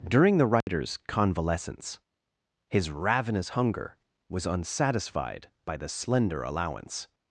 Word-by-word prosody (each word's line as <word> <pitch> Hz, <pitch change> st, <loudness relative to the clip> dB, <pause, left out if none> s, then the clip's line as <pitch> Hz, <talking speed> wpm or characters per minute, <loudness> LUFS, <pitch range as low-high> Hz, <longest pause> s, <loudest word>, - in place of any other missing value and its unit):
During 175 Hz, +9 st, +7 dB
the 140 Hz, -, +7 dB
writer's 110 Hz, -7 st, +1 dB
convalescence, 85 Hz, -5 st, -1 dB, 0.7 s
his 95 Hz, -6 st, +2 dB
ravenous 100 Hz, -, +1 dB
hunger 120 Hz, -5 st, -1 dB, 0.3 s
was 90 Hz, -1 st, -4 dB
unsatisfied 85 Hz, -1 st, -1 dB, 0.2 s
by -, -, -5 dB
the -, -, -9 dB
slender 115 Hz, -, +1 dB
allowance. -, -, -5 dB
100 Hz, 105 wpm, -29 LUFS, 85-120 Hz, 0.7 s, During